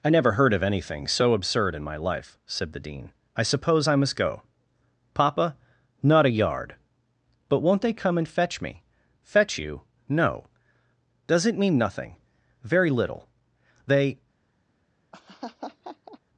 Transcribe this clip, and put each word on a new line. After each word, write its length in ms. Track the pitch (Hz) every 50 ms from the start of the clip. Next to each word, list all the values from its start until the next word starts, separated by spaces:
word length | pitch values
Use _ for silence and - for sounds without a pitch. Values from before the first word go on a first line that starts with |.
| -
"I 60 | 151
never 240 | 160 165 127 120 101
heard 200 | 107 139 127 104
of 100 | 90 92
anything 440 | 101 104 95 90 - 80 73 71
so 260 | - - - 127 120 117
absurd 420 | 104 90 - - 123 104 92 80
in 80 | 76 73
my 120 | 73 76
life," 420 | 76 82 92 85 64 - - - _ _
said 260 | - - - 95 80 -
the 60 | 73
Dean. 320 | 69 76 73 69 62 - _ _ _ _ _
"I 80 | - 113
suppose 440 | - - 139 - 170 165 160 143
I 80 | 156 147
must 200 | 139 139 131 -
go, 260 | - 98 80 - - _ _ _ _ _ _ _ _ _ _ _ _ _ _ _
papa?" 420 | - 143 147 143 - 165 170 143 _ _ _ _ _ _ _ _ _
"Not 240 | - 143 160 160 147
a 60 | 131
yard." 440 | 117 107 104 82 69 62 62 - - _ _ _ _ _ _ _ _ _ _ _ _ _ _ _
"But 100 | 143 -
won't 240 | 143 170 202 190 -
they 100 | 233 220
come 240 | - - 190 175
and 100 | 170 165
fetch 340 | - - - 175 175 - -
me?" 220 | 90 65 - - _ _ _ _ _ _ _ _ _
"Fetch 360 | _ - 208 208 202 - -
you? 220 | 76 76 76 71 _ _ _ _ _ -
No." 380 | 135 160 160 95 62 - - _ _ _ _ _ _ _ _ _ _ _ _ _ _ _ _
"Does 180 | - 160 175 165
it 120 | 233 196
mean 200 | 190 202 196 165
nothing." 380 | 123 113 101 - - - - - _ _ _ _ _ _ _ _ _ -
"Very 260 | 107 160 185 185 160
little. 380 | 135 120 101 - - - - _ _ _ _ _ _ _ _ _ _ _ _
They 360 | - 139 139 139 139 - _ _ _ _ _ _ _ _ _ _ _ _ _ _ _ _ _ _ _ - - _ - - _ - 226 _ _ - 285 - _ _ - 311 _ _ - 415 _ _ _ _